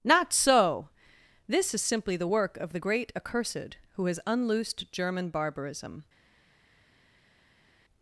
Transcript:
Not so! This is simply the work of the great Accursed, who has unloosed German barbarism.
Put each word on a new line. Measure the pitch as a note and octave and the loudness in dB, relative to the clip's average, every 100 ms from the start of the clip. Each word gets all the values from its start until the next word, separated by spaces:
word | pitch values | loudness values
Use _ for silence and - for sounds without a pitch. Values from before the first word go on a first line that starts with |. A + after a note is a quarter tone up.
Not | A3+ E4+ E4+ | 6 4 4
so! | - - B3+ F3+ C#3+ - _ _ _ _ _ - | 2 6 6 6 0 -8 _ _ _ _ _ 0
This | C#4+ F#4+ | 0 0
is | G#3 | -2
simply | - A3+ - | -2 -2 -2
the | F3+ F3 | -2 0
work | G#3+ G3 - | 2 0 -4
of | F3 | -6
the | F3 | -4
great | F#3 A3+ - - | -2 -2 -2 -10
Accursed, | - A#3+ A3+ D3+ - - - | -4 -4 -4 -6 -10 -16 -14
who | - F3+ | -2 -2
has | F3 - | -2 -2
unloosed | A#3+ A#3+ A3 A3+ - - | 0 2 0 -2 -8 -8
German | - F3+ F#3 F3+ | -4 -4 -2 -4
barbarism. | D#3 D3+ - C#3 C3+ - D#3 D3+ _ _ _ _ _ _ _ _ _ _ _ _ _ _ _ _ _ _ _ | -4 -4 -4 -10 -10 -12 -14 -18 _ _ _ _ _ _ _ _ _ _ _ _ _ _ _ _ _ _ _